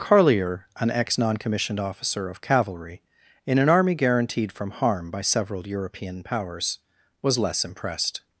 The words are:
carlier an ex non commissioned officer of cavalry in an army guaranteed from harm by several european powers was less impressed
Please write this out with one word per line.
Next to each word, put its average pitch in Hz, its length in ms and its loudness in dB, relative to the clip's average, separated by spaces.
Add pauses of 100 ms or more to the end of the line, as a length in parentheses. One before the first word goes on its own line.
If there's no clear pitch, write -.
carlier 104 640 4 (140)
an 117 100 0
ex 117 300 0
non 110 180 2
commissioned 104 420 -2
officer 98 480 -6
of 92 140 -10
cavalry 90 600 -2 (420)
in 131 140 2
an 139 100 6
army 185 240 6
guaranteed 120 580 0
from 101 200 -8
harm 92 400 0
by 101 100 -6
several 98 460 -2
european 95 560 -6
powers 90 560 -6 (420)
was 127 160 0
less 98 260 -2
impressed - 580 -6 (180)